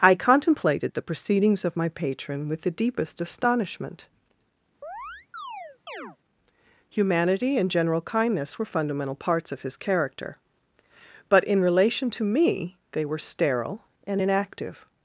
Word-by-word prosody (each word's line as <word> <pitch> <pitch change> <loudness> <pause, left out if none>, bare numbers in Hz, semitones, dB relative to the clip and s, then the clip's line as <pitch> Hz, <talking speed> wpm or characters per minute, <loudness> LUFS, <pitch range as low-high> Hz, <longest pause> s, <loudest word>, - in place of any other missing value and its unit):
I 185 0 +10
contemplated 285 - +3
the - - -4
proceedings 200 +4 +1
of 175 -2 -2
my 165 0 0
patron 145 -2 -5
with 160 +1 -5
the 180 - 0
deepest 220 -4 -3
astonishment. 235 +3 -2 2.8
Humanity 195 +6 +1
and 185 -5 +1
general 165 -2 +1
kindness 225 -10 -1
were 220 - -3
fundamental 145 -6 -3
parts 165 +1 -2
of 140 - -9
his 130 -1 -5
character; 190 -2 -3 0.9
but 195 -2 +8
in 195 -2 +2
relation 200 +8 +3
to 220 0 -4
me 205 - +1 0.2
they 155 -1 -2
were 155 +1 -4
sterile 135 - -2 0.2
and 195 -1 -2
inactive. 195 +1 -2
185 Hz, 125 wpm, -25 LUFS, 160-210 Hz, 2.8 s, I